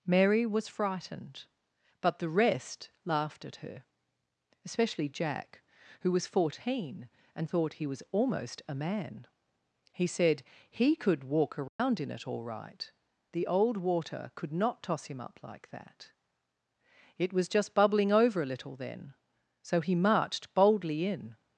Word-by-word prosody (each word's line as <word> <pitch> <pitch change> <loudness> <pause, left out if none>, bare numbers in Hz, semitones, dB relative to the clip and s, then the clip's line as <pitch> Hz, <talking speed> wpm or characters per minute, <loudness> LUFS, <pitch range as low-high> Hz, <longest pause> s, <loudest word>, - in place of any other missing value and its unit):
Mary 195 +5 +5
was 220 -1 -1
frightened, 190 -8 -5 0.6
but - - +2
the 170 - -3
rest 205 +9 +1 0.2
laughed 150 -3 -2
at - - -13
her, - - -14 0.8
especially 220 -10 0
Jack, 145 0 -5 0.4
who 180 - +2
was 180 -1 +1
fourteen 185 - -2 0.3
and 160 0 -5
thought 160 -2 -1
he 155 - -5
was 135 -2 -7
almost 205 - -1
a 150 - -5
man. 170 +10 -5 0.6
He 180 -2 -1
said 160 -5 +2 0.3
he 270 +7 +3
could 185 - +1
walk 150 +2 0
around 225 - -1
in 145 - -5
it - - -10
all 115 - -6
right 115 -2 -10 0.4
the 170 - -2
old 210 +6 +3
water 180 -4 -3
could - - -8
not 215 +9 0
toss 165 -5 -4
him 140 -4 -10
up - - -13
like - - -16
that. - - -17 1.1
It 180 +2 0
was 185 -2 +1
just 205 +3 +1
bubbling 205 0 +5
over 215 -3 +6
a 145 - -2
little 130 0 -8
then, 135 +3 -11 0.5
so 175 -1 +1
he 185 +2 0
marched 200 +4 +2
boldly 185 -5 +5
in. 165 - -5
180 Hz, 150 wpm, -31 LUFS, 150-205 Hz, 1.1 s, over